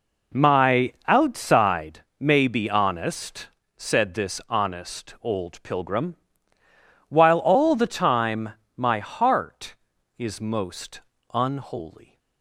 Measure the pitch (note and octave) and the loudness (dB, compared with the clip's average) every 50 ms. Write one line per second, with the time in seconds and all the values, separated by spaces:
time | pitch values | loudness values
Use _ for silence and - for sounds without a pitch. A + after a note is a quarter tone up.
0 | _ _ _ _ _ _ - B2 D3 D3 C#3+ C3+ C3 C3 B2+ B2 B2+ A#2 _ _ | _ _ _ _ _ _ 0 4 4 6 6 6 4 4 4 2 0 -2 _ _
1 | _ - G3 B3+ D#4+ C#4 - - - - D#3 A#2+ G#2+ G2 F2+ E2 D#2 D#2 - - | _ 2 4 4 4 2 -2 -8 0 4 4 4 6 4 0 -2 -6 -10 -16 -20
2 | _ _ _ _ C3 D3 D3 C#3+ C3+ B2+ A2 A#2+ G#2 G#2 G2+ G#2 G2+ F#2+ F2+ E2+ | _ _ _ _ 0 2 2 4 2 2 -2 -4 -4 0 0 2 2 0 -2 -4
3 | F#2 D3+ - - - - - - - - _ _ _ _ _ _ - - - A#2+ | -6 -8 -8 -8 -14 -14 -16 -18 -20 -20 _ _ _ _ _ _ -6 0 0 0
4 | G#2+ F#2+ E2+ A2 G2+ F#2 - - - _ B2 G#2+ G2+ F#2+ F#2 F2 F2 - - - | 0 0 -2 -6 -6 -6 -6 -12 -8 _ -2 -2 -2 -2 -4 -10 -12 -14 -16 -16
5 | - - - _ - A#2+ G#2 F#2 F2 E2+ - - _ - G#2 F#2 F2 - F#2+ A2+ | -16 -18 -20 _ -6 -4 -4 -4 -6 -8 -12 -18 _ -8 -6 -6 -6 -4 -4 -4
6 | D3+ F3+ E3 _ _ _ _ _ _ _ _ _ _ _ _ _ _ _ _ _ | -4 -4 -8 _ _ _ _ _ _ _ _ _ _ _ _ _ _ _ _ _
7 | _ _ C#3 D#3 D#3+ D#3+ E3 E3+ - D#3 F#3+ C4 D4+ D#4+ D#4 G#3 A#3+ - - - | _ _ 4 6 6 6 6 4 4 4 4 4 4 2 2 0 0 -4 -2 -2
8 | F#3 D#3 B2+ A#2 A2+ A2+ A2 A2 A2 A2 - _ _ _ _ - B2 A#2+ A2+ G#2 | 0 2 2 2 0 -2 -2 -4 -8 -10 -12 _ _ _ _ -4 -2 -2 -2 -2
9 | G#2 - - - A3+ B3+ B3 C#3+ E2 D2 _ _ - - - _ _ _ _ _ | -4 -12 -4 0 2 2 2 0 -2 -6 _ _ -20 -20 -20 _ _ _ _ _
10 | _ _ _ - B2 A2 G2 - A2 A2 A2+ A2 G2 F2+ - - - - - - | _ _ _ -8 -8 -8 -6 -6 -6 -4 -4 -4 -4 -6 -8 -14 -16 -16 -18 -20
11 | _ _ _ _ _ _ - A#2 B2 C3 C#3 C#3 C3+ - - G#2 D#2+ D#2 - - | _ _ _ _ _ _ -2 -2 -2 -2 -4 -8 -10 -10 -12 -12 -12 -14 -16 -20
12 | - _ _ _ _ _ _ _ | -20 _ _ _ _ _ _ _